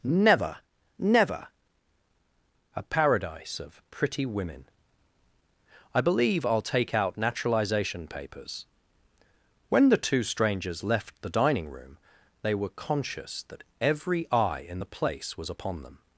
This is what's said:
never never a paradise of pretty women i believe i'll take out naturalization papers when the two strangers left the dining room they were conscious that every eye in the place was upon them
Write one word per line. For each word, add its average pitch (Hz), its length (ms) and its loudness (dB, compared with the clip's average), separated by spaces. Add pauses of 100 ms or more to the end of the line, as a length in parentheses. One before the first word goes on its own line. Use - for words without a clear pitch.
never 165 540 4 (400)
never 202 500 2 (1300)
a - 80 -6
paradise 98 760 0
of 78 220 -14 (100)
pretty 139 340 -2
women 90 400 -6 (1300)
i 127 80 2
believe 190 440 2
i'll 110 160 2
take 123 320 -2
out 98 240 0
naturalization 107 920 -2
papers - 580 -12 (1040)
when 269 200 8
the 147 80 8
two 131 260 0
strangers 95 600 0
left 104 380 -2
the 85 80 -6
dining 113 400 2
room 65 280 -14 (440)
they 107 140 0
were 101 140 -4
conscious - 800 -6
that - 140 -18 (160)
every 156 520 0
eye 85 360 2
in 90 140 -6
the 95 60 -4
place - 520 -6
was 80 120 -8
upon 85 340 -8
them 64 160 -18 (180)